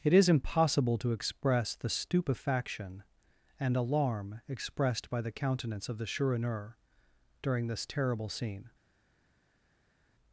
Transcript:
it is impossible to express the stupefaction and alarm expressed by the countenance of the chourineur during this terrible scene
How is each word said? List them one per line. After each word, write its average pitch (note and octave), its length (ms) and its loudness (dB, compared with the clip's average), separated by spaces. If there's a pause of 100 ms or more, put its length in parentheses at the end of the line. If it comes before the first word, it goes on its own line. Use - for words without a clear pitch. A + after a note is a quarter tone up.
it D3+ 100 4
is F#3 140 8
impossible C#3+ 680 4
to A#2+ 140 0
express A#2+ 640 0
the - 140 -6
stupefaction B2 1120 -2 (560)
and B2+ 180 0
alarm A#2 720 0
expressed - 640 -2
by A#2+ 100 -2
the A2+ 100 -4
countenance B2 580 -4
of A2 100 -6
the A2+ 80 -4
chourineur A#2 680 -2 (640)
during A#2+ 260 0
this A#2 180 -4
terrible A#2+ 440 -2
scene G#2+ 400 -6 (1600)